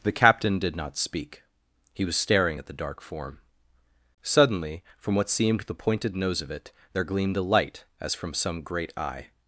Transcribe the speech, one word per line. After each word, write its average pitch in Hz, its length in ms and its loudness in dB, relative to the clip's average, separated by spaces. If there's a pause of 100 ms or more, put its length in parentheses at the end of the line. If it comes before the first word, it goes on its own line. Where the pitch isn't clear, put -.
The 104 80 2
captain 110 460 6
did 85 180 -2
not 76 220 -8
speak. - 460 -8 (500)
He 98 120 -2
was 87 100 -4
staring 87 440 2
at - 100 -12
the 76 60 -14
dark 71 280 -8
form. 73 380 -12 (840)
Suddenly, 90 600 2 (140)
from 104 180 -2
what 101 140 2
seemed 110 320 2
the - 140 -8
pointed 110 400 -2
nose 92 260 -2
of 69 100 -10
it, 76 200 -10 (220)
there 92 100 0
gleamed 95 340 0
a 95 40 0
light, 92 440 2 (140)
as - 160 -6
from 82 180 -8
some 85 280 -4
great 85 360 -6
eye. 65 320 -8 (180)